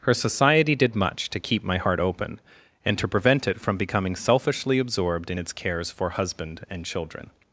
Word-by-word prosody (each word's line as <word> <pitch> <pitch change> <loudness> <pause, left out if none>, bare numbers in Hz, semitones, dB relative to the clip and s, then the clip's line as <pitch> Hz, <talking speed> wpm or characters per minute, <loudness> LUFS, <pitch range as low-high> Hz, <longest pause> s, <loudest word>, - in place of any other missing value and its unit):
Her 125 - +3
society 145 +6 +5
did 125 -4 +2
much 95 -5 -1
to - - -5
keep 110 - -1
my 90 0 0
heart 90 -2 0
open, 90 0 -3 0.4
and - - +1
to - - -1
prevent 130 0 +3
it - - -1
from 105 -3 -1
becoming 95 -1 -1
selfishly 130 +4 +2
absorbed 90 -9 -2
in 90 0 -4
its 85 -2 -5
cares 85 -2 -4
for 90 -2 -4
husband 80 -3 -5
and 85 -4 -9
children. - - -8
95 Hz, 190 wpm, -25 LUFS, 90-125 Hz, 0.4 s, society